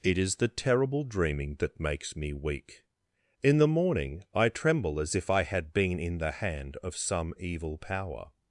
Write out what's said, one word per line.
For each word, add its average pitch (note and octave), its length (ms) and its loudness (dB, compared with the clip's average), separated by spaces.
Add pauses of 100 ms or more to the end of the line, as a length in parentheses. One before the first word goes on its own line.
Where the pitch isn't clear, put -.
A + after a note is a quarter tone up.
"It F2+ 140 4
is F#2+ 200 0
the B2 100 2
terrible C3+ 560 0
dreaming D2+ 560 0
that - 200 -2
makes D2+ 360 -4
me D2 180 -4
weak. C#2+ 520 -6 (580)
In C#3+ 140 6
the D3+ 100 8
morning C#3 560 0 (100)
I A2+ 160 4
tremble A2+ 500 0
as D#2+ 160 -2
if F#2+ 140 0
I F#2+ 140 4
had E2+ 300 -4
been F2+ 260 2
in E2+ 180 -2
the D#2+ 140 -2
hand C#2+ 460 -6
of - 200 -8
some E2 420 -2
evil E2 380 -6
power." F2 540 -8 (180)